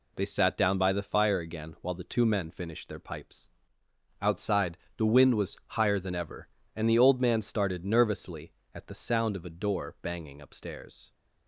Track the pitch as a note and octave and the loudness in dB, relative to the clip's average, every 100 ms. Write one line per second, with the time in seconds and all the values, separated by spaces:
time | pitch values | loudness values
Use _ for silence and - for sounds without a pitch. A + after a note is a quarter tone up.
0 | _ - F#2+ - F#2 - F#2+ F#2+ F#2+ G2 | _ -6 -4 2 0 2 0 2 2 2
1 | G2 G#2 G#2+ G2 E2+ E2 D#2+ E2 F2+ F2 | 0 0 2 0 -2 -8 -10 -8 -6 -6
2 | - - A#2 G#2 D#2+ - E2+ D#2 - D#2 | -4 0 2 0 -4 -6 -8 -8 -10 -12
3 | - D#2 C#2 - - _ _ _ _ _ | -8 -10 -10 -20 -20 _ _ _ _ _
4 | _ _ G2+ G2+ - G2+ F#2 E2 _ - | _ _ 0 0 0 0 0 -6 _ 0
5 | A2 A#2+ C3 A2 F#2+ - _ - G#2+ G2+ | 4 6 6 4 0 -4 _ 0 2 2
6 | F#2 F2+ E2+ - - _ _ A2 A2+ A2+ | -2 -4 -6 -10 -16 _ _ -2 2 6
7 | C3 C3 B2 A2+ - A2 G2 F2+ F#2+ A2+ | 6 6 2 2 -2 -2 0 -2 2 4
8 | A2+ G2+ - D#2+ D#2 _ _ G2 - - | 4 0 -6 -10 -12 _ _ -14 -12 -12
9 | - A#2 A2+ F#2+ E2+ E2 G#2 F#2 D2 - | -2 0 0 -2 -8 -4 -2 -2 -4 -8
10 | F2 F2 D2+ C#2 C#2+ - E2+ D2+ A#1 - | -6 -6 -8 -14 -16 -12 -10 -10 -12 -16
11 | - _ _ _ | -18 _ _ _